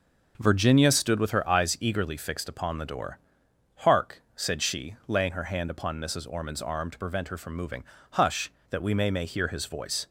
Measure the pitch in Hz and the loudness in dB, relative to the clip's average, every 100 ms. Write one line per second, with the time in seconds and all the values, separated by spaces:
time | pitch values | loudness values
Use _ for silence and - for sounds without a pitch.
0 | _ _ _ - 107 98 113 135 143 139 | _ _ _ 2 4 6 8 8 8 6
1 | - 107 107 107 - 90 87 - 110 104 | 2 2 2 0 4 4 4 0 -2 0
2 | 82 78 - 78 - - 87 80 73 67 | -2 -6 -6 -8 -8 -6 -6 -4 -6 -8
3 | 50 - _ _ _ _ _ _ 165 117 | -10 -12 _ _ _ _ _ _ 4 4
4 | - - _ - - 82 - 78 71 104 | 2 -14 _ -8 -4 -2 -2 -4 -10 -14
5 | - 104 95 87 82 92 85 85 90 80 | 0 2 2 -2 -4 -4 -4 -4 -6 -4
6 | 78 85 73 85 78 76 60 78 85 - | -6 -8 -8 -8 -6 -6 -6 -4 -6 -6
7 | 92 95 90 90 85 82 85 64 - - | -6 -6 -6 -10 -8 -8 -6 -8 -12 -20
8 | _ - 110 - - _ _ 90 95 104 | _ 0 0 0 -8 _ _ -4 0 2
9 | 104 92 85 - 90 76 - 78 52 - | 2 0 -4 -2 -2 -4 -8 -8 -6 -6
10 | - | -6